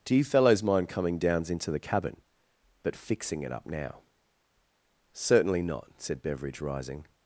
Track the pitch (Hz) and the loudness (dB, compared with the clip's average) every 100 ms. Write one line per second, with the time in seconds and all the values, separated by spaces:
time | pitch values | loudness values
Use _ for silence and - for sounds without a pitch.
0 | - 131 139 135 127 104 104 98 90 - | 2 2 4 6 6 6 4 2 2 -2
1 | 87 87 87 85 82 85 - 76 - 104 | -2 2 2 2 0 -4 -4 -6 -2 -2
2 | - - _ _ _ _ _ _ 82 - | -2 -10 _ _ _ _ _ _ -8 -8
3 | - 110 - 76 67 60 - 78 69 - | -8 -6 -6 -8 -8 -10 -8 -8 -8 -12
4 | _ _ _ _ _ _ _ _ _ _ | _ _ _ _ _ _ _ _ _ _
5 | _ - - 120 87 90 87 65 - _ | _ -10 4 4 4 0 -2 -6 -10 _
6 | - 67 76 69 69 65 73 69 65 71 | -8 -6 -4 -6 -8 -8 -6 -6 -8 -12
7 | 76 _ | -16 _